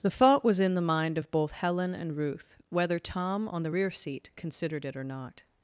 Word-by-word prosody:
The 200 - +3
thought 260 +7 +7
was 220 -5 +5
in 190 -1 +4
the 180 - +1
mind 160 -1 +1
of 155 -1 -3
both 155 -2 +1
Helen 180 +1 -1
and 165 -3 -6
Ruth, 150 -2 -5
whether 175 0 +1
Tom, 190 +5 -2
on 170 -5 -4
the 160 - -3
rear 185 +3 0
seat, 140 -5 -9
considered 155 -2 -5
it 135 0 -7
or 135 - -7
not. 135 -2 -10
170 Hz, 225 wpm, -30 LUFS, 155-185 Hz, -, thought